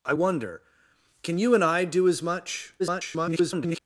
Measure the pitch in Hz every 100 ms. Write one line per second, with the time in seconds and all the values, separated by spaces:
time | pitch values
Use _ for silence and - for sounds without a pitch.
0 | - 151 185 170 104 82 _ _ _ _
1 | _ _ - 170 233 226 165 170 180 175
2 | 185 165 165 180 - - - _ 175 180
3 | - 160 165 165 165 180 165 165